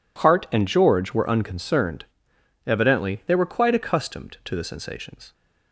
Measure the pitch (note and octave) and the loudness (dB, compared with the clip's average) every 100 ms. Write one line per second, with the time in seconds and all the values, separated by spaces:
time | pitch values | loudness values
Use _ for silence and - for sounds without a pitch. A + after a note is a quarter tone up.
0 | _ - D#3+ F3+ - A2+ G2 F3+ F#3 F#2 | _ 2 4 4 2 0 2 4 4 4
1 | F#2+ A2+ - A2+ G2+ F2+ - D3+ F#2 D2+ | 0 -2 0 0 -2 -8 -2 0 0 -4
2 | - _ _ _ _ _ - A2 A2+ B2 | -16 _ _ _ _ _ -4 2 2 2
3 | F#2+ G2 - F3+ F3+ - A#3+ A#3 - D#3 | 0 -6 -2 0 0 0 2 2 0 -2
4 | - - - - - F2+ E2 - - - | -2 -12 -14 -16 -8 -6 -6 -10 -12 -12
5 | - - - _ _ _ _ | -14 -18 -20 _ _ _ _